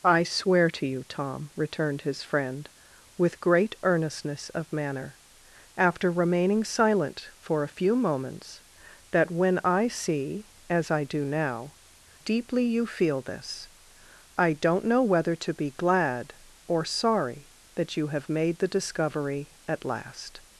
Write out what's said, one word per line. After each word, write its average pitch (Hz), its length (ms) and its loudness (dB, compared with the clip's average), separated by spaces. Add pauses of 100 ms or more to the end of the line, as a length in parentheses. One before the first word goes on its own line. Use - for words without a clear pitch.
'I 170 200 6
swear 175 480 4
to - 160 -4
you, 131 160 -4
Tom,' 139 520 -6
returned 147 460 -2
his 139 220 -4
friend, 139 440 -4 (500)
with 175 220 0
great 175 440 2
earnestness 160 680 -2
of 165 240 -6
manner, 139 460 -6 (580)
after 180 340 4
remaining 175 520 2
silent 208 680 2 (100)
for 156 220 0
a 143 140 -4
few 190 200 2
moments, 151 680 -2 (480)
'that 165 180 4
when 180 340 2
I 185 240 2
see, 156 600 -4 (240)
as 170 180 0
I 151 140 2
do 147 200 -4
now, 139 520 -4 (480)
deeply 240 400 0
you 233 220 0
feel 147 360 0
this, - 460 -12 (680)
I 170 160 4
don't 170 300 2
know 233 180 4
whether 170 320 2
to 160 200 -4
be 147 180 -4
glad 165 640 0 (340)
or 165 160 0
sorry 156 680 0 (240)
that 165 220 -4
you 151 120 0
have 143 220 -4
made 160 300 0
the 185 80 0
discovery 147 840 -4 (140)
at 156 160 -4
last. - 580 -8 (180)